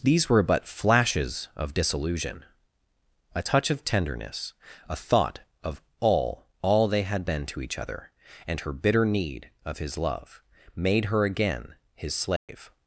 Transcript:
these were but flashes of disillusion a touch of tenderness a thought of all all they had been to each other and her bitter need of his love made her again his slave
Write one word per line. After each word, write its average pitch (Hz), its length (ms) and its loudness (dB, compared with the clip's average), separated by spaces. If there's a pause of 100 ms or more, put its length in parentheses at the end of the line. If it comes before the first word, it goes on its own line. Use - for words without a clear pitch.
these 156 260 2
were 113 120 6
but 85 260 0
flashes 101 880 0
of 73 200 -6
disillusion 82 680 -2 (920)
a 90 80 -2
touch - 280 2
of 143 140 -2
tenderness 71 720 -2 (340)
a - 80 -4
thought - 460 0 (200)
of 78 200 -6 (180)
all 82 460 0 (160)
all 107 260 4
they 101 140 2
had 95 240 -4
been 76 200 -2
to 69 160 -8
each - 160 -8
other - 320 -10 (360)
and 82 140 -4
her 76 120 -6
bitter 104 340 4
need 82 440 -2 (140)
of 76 140 -6
his 76 200 -6
love 73 440 -4 (340)
made 98 300 2
her 107 180 2
again 90 520 -2 (180)
his 73 200 -8
slave - 560 -6 (160)